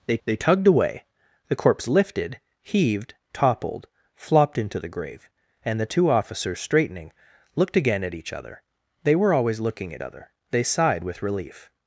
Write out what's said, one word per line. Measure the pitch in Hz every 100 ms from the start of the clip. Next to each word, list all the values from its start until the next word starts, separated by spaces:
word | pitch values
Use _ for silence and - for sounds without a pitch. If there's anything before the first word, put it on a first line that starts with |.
| -
They | 117 -
they | 110
tugged | - 190 190
away; | 170 87 - _ _ _ _ _
the | -
corpse | 131 - -
lifted, | 165 196 98 87 - _ _
heaved, | - 208 143 101 107 - _
toppled, | - 135 117 - - - _ _ _
flopped | - 156 147 -
into | 104 92
the | 85
grave, | 87 76 - _ _ _ _
and | 117 110
the | 110
two | - 175
officers, | 117 - 104 98 87
straightening, | - 151 156 90 78 _ _ _ _ -
looked | 185 190
again | 127 101
at | 92 85
each | -
other | 71 60 - _ _ _ _ 147
they | 160
were | 208
always | 151 117 110
looking | 113 - 90
at | 71
other. | 65 - - _ _
They | 120
sighed | 120 - 160 87
with | 90 85
relief. | 101 101 80 - - _